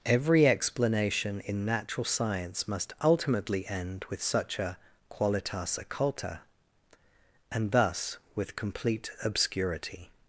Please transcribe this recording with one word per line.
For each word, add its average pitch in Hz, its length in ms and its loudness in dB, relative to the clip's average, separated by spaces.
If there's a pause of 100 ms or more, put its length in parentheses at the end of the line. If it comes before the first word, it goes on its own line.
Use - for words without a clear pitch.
Every 147 420 6
explanation 107 920 2
in 101 220 -4
natural 113 420 -2
science 92 640 -2
must 101 360 -4
ultimately 120 640 2
end 95 420 -6
with - 120 -6
such - 360 -2
a 92 200 -4 (340)
qualitas 101 680 -2
occulta, 101 640 -4 (1120)
and 110 200 0
thus 107 460 2 (160)
with - 220 -4
complete 110 560 -2 (140)
obscurity. 87 880 -2 (160)